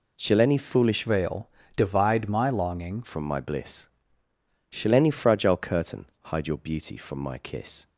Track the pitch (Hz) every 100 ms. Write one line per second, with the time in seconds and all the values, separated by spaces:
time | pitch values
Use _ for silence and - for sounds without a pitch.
0 | _ _ - 107 123 139 - 131 120 104
1 | 117 101 85 95 - _ _ - 101 98
2 | 104 113 107 107 131 117 90 87 85 104
3 | - 78 76 71 67 71 - - - _
4 | _ _ _ _ _ _ _ - - 123
5 | 156 143 120 107 101 87 - 87 82 -
6 | - _ - 78 76 73 78 78 - 55
7 | - 69 69 64 - 64 - - -